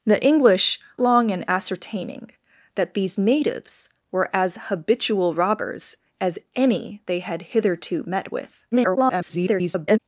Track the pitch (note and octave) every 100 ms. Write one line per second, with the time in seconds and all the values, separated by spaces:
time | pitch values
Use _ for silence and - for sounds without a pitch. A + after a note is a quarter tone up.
0 | - G#3+ C#4 D#4 B3 F#3+ - - - -
1 | B3 A#3+ A3+ F3+ - F#3 - F3+ - G3
2 | C#2+ - - _ _ _ _ - F#3 G#3
3 | F#3+ - G3 D4 C#4+ - - - - _
4 | _ F#3 - F#3+ F#3 - - F3+ D#3 B3+
5 | - G3+ F3 D#3+ F#3 G#3 - - - -
6 | _ _ F#3 F3 _ - C4 G#3 - G3+
7 | - F3 F3+ E3 E3+ A#3 G#3 E3+ - E3+
8 | E3+ F#3+ - - - - _ A#3+ G#3 C4
9 | C4 F3+ E3+ E3+ F#3 G3 F3 F3+ D#3 A3